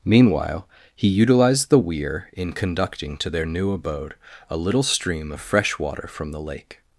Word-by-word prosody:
Meanwhile 115 0 +4 0.3
he - - +1
utilized 125 +6 +5
the 145 - +8
weir 80 - -3
in 90 -2 -6
conducting 85 -5 -4
to - - -3
their 80 -1 -3
new 90 +4 -2
abode 100 - -7 0.3
a - - -5
little 100 +12 0
stream 80 - -1
of 75 - -11
fresh - - +1
water - - -7
from 75 -2 -10
the 75 - -10
lake. 75 +1 -12
90 Hz, 170 wpm, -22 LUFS, 80-120 Hz, 0.3 s, the